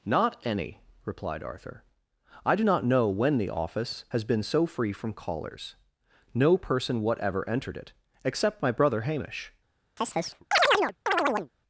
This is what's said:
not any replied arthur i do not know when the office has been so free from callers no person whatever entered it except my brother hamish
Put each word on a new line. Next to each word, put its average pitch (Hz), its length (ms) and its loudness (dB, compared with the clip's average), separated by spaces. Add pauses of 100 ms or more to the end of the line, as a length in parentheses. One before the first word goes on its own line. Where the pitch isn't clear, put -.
not 185 380 0
any 101 380 -4 (240)
replied 85 380 -6
arthur - 400 -12 (600)
i 139 120 4
do 214 100 2
not 180 220 4
know 123 240 4
when 120 280 2
the 101 120 0
office - 600 -4
has 113 160 -2
been 110 180 0
so 165 240 2
free 117 260 -2
from 107 220 -6
callers - 640 -8 (560)
no 151 240 4
person 127 420 -2
whatever 101 500 0
entered 110 280 -4
it - 160 -14 (320)
except - 360 -2
my 127 120 0
brother 117 300 2
hamish 131 520 -6 (2250)